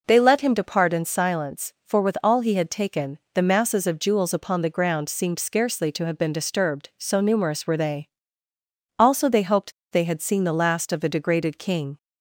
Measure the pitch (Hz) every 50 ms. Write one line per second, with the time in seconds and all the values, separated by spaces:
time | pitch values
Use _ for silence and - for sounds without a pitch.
0 | _ - 220 240 247 254 277 277 277 285 233 208 185 - - 202 180 170 170 165
1 | 165 - - - 180 185 175 160 147 139 156 - - - _ _ _ _ - 208
2 | 190 196 185 - - 214 233 254 233 226 208 185 170 160 - - 202 196 - 160
3 | 143 139 139 - _ _ _ 185 180 185 190 208 233 - - 202 180 180 165 156
4 | - 196 208 208 185 170 - 170 - - 185 175 165 165 - - 180 180 165 151
5 | - - - - 190 175 170 - - - - 214 233 247 - - 170 156 - -
6 | 170 165 160 - 170 156 151 160 - - - 202 190 160 143 143 - - _ _
7 | - - - 196 202 208 226 220 190 156 151 - - - 160 156 156 151 147 143
8 | 156 _ _ _ _ _ _ _ _ _ _ _ _ _ _ _ _ _ _ -
9 | 226 254 277 - 302 277 233 214 196 170 214 202 - - _ _ _ _ - 175
10 | 170 170 165 156 - - 208 196 185 170 156 165 170 170 165 165 - - 175 151
11 | 165 156 147 156 147 180 170 170 160 160 147 - - 196 185 165 147 139 143 _
12 | _ _ _ _